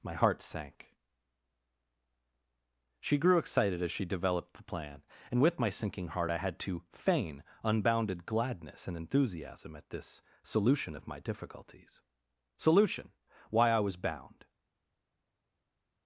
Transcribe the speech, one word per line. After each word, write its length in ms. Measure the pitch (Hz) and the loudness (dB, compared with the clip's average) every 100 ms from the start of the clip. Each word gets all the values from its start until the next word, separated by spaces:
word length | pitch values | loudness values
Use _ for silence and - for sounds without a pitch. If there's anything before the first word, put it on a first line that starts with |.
My 120 | 87 | -6
heart 260 | 87 110 90 | 2 4 2
sank. 540 | - 80 73 _ - _ _ _ _ _ _ _ _ _ _ _ _ _ _ _ _ _ _ _ _ _ | -6 -8 -10 _ -20 _ _ _ _ _ _ _ _ _ _ _ _ _ _ _ _ _ _ _ _ _
She 180 | - 147 | 0 4
grew 200 | 170 180 | 6 4
excited 440 | - - 104 87 | 4 2 2 2
as 100 | 87 | -2
she 140 | - | -2
developed 520 | 90 92 92 90 - - | -2 0 2 0 -2 -20
the 120 | - | -8
plan 340 | 87 73 71 _ - - | -8 -6 -12 _ -20 -4
and 100 | 123 | 2
with 180 | 151 170 | 2 2
my 100 | 110 | -2
sinking 400 | - 104 - 87 | 0 -4 -4 -4
heart 220 | 87 85 | -2 0
I 80 | 85 | 0
had 220 | 98 - | -2 -4
to 240 | - 87 _ | -6 -6 _
feign 520 | - - 170 87 71 - - | -4 0 0 -2 -10 -16 -4
unbounded 640 | 110 110 101 117 107 90 - | 0 2 2 0 -2 -4 -2
gladness 600 | 113 131 98 76 - - | -2 -2 -6 -10 -10 -8
and 100 | 85 | -6
enthusiasm 760 | 82 139 127 85 69 - 80 78 | 0 0 0 -4 -10 -12 -14 -16
at 140 | _ | _
this 320 | 82 - - _ _ | -10 -10 -16 _ _
solution 520 | - 113 104 143 - | -2 2 2 2 -2
of 120 | 71 - | -8 -10
my 120 | 73 | -8
difficulties. 840 | - 107 - - - - - - _ _ _ _ _ _ | -8 -8 -10 -12 -16 -20 -20 -20 _ _ _ _ _ _
Solution! 540 | 156 175 208 - - _ _ - - | 4 6 4 0 -10 _ _ -20 -2
Why 200 | 107 120 | 2 4
I 80 | 113 | 4
was 180 | 101 90 | 0 -2
bound 480 | 90 76 67 - - _ _ _ _ _ _ _ _ _ _ _ _ _ _ _ | -4 -4 -12 -20 -20 _ _ _ _ _ _ _ _ _ _ _ _ _ _ _